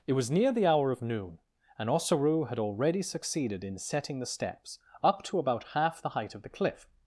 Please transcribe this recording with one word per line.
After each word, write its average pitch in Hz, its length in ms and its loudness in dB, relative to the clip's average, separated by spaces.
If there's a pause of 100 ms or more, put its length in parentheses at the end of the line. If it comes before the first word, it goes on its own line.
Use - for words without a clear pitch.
It 143 60 2
was 131 180 2
near 220 200 4
the 226 140 2
hour 151 260 6
of 127 120 -2
noon, 104 380 -4 (380)
and 110 120 -2
Ossaroo 151 600 2
had 117 100 -2
already 117 420 0
succeeded 120 640 -4
in 98 140 -6
setting 139 420 -6
the 127 60 -4
steps - 540 -8 (240)
up 196 200 2
to - 160 -2
about 131 340 -2
half 160 300 -2
the 151 80 -6
height 110 240 -6
of 101 80 -14
the - 80 -14
cliff. - 380 -4 (200)